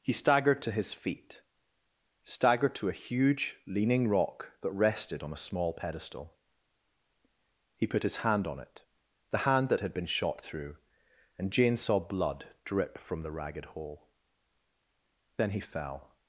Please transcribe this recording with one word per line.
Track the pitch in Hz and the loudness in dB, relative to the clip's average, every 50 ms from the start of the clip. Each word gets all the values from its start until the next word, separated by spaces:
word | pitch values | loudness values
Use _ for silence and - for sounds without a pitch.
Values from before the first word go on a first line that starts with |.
He | _ - 123 | _ 4 4
staggered | - - 151 143 139 135 143 139 135 - | 6 6 6 4 6 6 4 4 4 0
to | 120 | -2
his | 101 110 98 - - | 0 0 0 0 -2
feet, | - - 98 - - _ _ - - _ _ _ _ _ _ _ _ _ _ _ _ _ _ _ _ _ | -2 -4 -6 -6 -6 _ _ -20 -20 _ _ _ _ _ _ _ _ _ _ _ _ _ _ _ _ _
staggered | - - - 131 123 120 120 139 131 - | -8 -2 2 4 4 4 4 2 0 0
to | - - 95 | 0 -4 -4
a | 90 - - | -4 -4 -8
huge, | - 123 127 135 139 143 135 - - - - _ | -4 0 2 4 4 2 2 -2 -6 -6 -12 _
leaning | - 92 104 107 120 123 127 123 | -4 -2 0 2 2 2 2 2
rock | 110 101 95 82 - - - - - _ _ | 2 2 2 2 0 -2 -14 -16 -16 _ _
that | - 95 | -6 -6
rested | 98 95 107 110 104 - - - 82 73 | 2 4 4 4 4 2 -2 -2 -2 -8
on | 76 76 | -8 -8
a | 76 - - | -6 -6 -6
small | - 98 90 87 85 | -4 -2 -2 -2 -2
pedestal. | 82 - - 85 78 80 - - - 64 71 80 _ _ _ _ _ _ _ _ _ _ _ _ _ _ _ _ _ _ _ _ _ _ _ _ _ _ _ _ _ | -2 -4 -6 -6 -6 -6 -10 -10 -10 -12 -14 -14 _ _ _ _ _ _ _ _ _ _ _ _ _ _ _ _ _ _ _ _ _ _ _ _ _ _ _ _ _
He | _ 117 | _ -2
put | - - 107 - | 0 0 0 0
his | 98 - | 0 0
hand | - - 117 107 104 95 | 2 2 2 2 2 0
on | 85 71 67 | -4 -6 -8
it, | 62 _ _ - _ _ _ _ _ _ _ _ _ _ | -12 _ _ -20 _ _ _ _ _ _ _ _ _ _
the | - 107 | -4 0
hand | - 139 135 131 135 131 | 2 4 4 4 4 2
that | 117 - | 0 0
had | 107 90 - | 0 -4 -4
been | 90 87 | -4 -4
shot | 82 - - - 82 - - | -4 -2 -2 -2 -2 -4 -6
through, | - - - 78 73 71 71 - _ _ _ _ _ _ _ _ _ _ _ | -12 -10 -8 -8 -8 -8 -12 -16 _ _ _ _ _ _ _ _ _ _ _
and | - 92 98 | -6 -6 0
Jane | - 123 123 120 120 | 4 4 4 4 4
saw | 117 - - 107 98 | 2 2 2 2 2
blood | 87 - 98 92 87 73 71 71 - - - _ _ | 2 -2 -2 0 0 0 -2 -6 -12 -20 -20 _ _
drip | - 98 98 87 - - | -2 0 0 0 0 -6
from | - - - 90 80 | -18 -8 -8 -8 -6
the | 78 78 | -6 -6
ragged | 78 80 76 76 73 76 71 | -6 -6 -8 -8 -8 -10 -12
hole. | - - 80 78 76 76 73 _ _ _ _ _ _ _ _ _ _ _ _ _ _ _ _ _ _ _ _ _ _ _ _ _ _ _ | -10 -12 -10 -10 -10 -12 -14 _ _ _ _ _ _ _ _ _ _ _ _ _ _ _ _ _ _ _ _ _ _ _ _ _ _ _
Then | - 113 101 | -2 0 0
he | 98 104 | 0 -4
fell. | - - - 82 73 69 69 69 - - _ _ _ | -6 -6 -8 -8 -6 -6 -8 -12 -14 -20 _ _ _